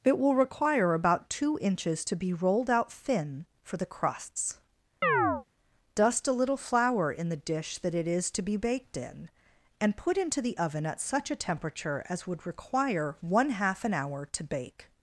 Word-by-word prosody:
It 265 0 +6
will 275 +1 +5
require 265 - +4
about 170 +1 +3
two 295 +1 0
inches 175 -5 0
to 205 - -1
be 180 0 -2
rolled 190 +9 +2
out 235 -1 +3
thin 160 - -3 0.2
for 185 - -7
the 185 0 -3
crusts. - - -3 1.4
Dust 230 +6 +4
a - - +5
little 260 +2 +2
flour 240 - +3
in 170 +1 -4
the 165 - -2
dish 155 +1 -4
that 180 -2 -2
it 170 0 0
is 175 +1 +1
to 215 - -1
be 210 +3 -1
baked 240 +4 -2
in - - -10 0.5
and 210 -1 +3
put 360 +1 0
into 315 -7 +1
the 240 -7 -3
oven 155 -2 -1
at 155 - -3
such 280 +1 -1
a - - -1
temperature 155 - -4
as 180 0 -6
would 175 -2 -6
require 175 - -1
one 220 +11 +3
half 195 -4 0
an 225 -4 +1
hour 140 -2 -3
to 155 - -5
bake. 145 -4 -8
190 Hz, 185 wpm, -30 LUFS, 165-255 Hz, 1.4 s, It